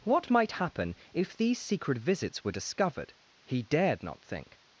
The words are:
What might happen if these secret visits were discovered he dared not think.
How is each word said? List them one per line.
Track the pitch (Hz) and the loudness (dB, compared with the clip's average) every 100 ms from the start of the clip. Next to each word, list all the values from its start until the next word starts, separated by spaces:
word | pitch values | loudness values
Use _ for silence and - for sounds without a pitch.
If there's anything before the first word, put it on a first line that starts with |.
What | 208 311 - | 4 2 4
might | 240 220 | 2 2
happen | - 180 - 87 85 - | 0 -2 0 -4 -4 -6
if | 160 185 | -4 -4
these | - 226 247 | 0 0 0
secret | - 202 - 123 | -2 -2 0 0
visits | 123 190 95 - | 0 0 -2 -4
were | 104 | -4
discovered | 95 - - 190 - 69 - _ _ | -4 -6 -2 -2 -2 -12 -14 _ _
he | - 127 | -4 -4
dared | 110 160 185 104 | 2 2 4 0
not | 87 67 | -4 -10
think. | - 85 62 - _ _ | -8 -10 -10 -20 _ _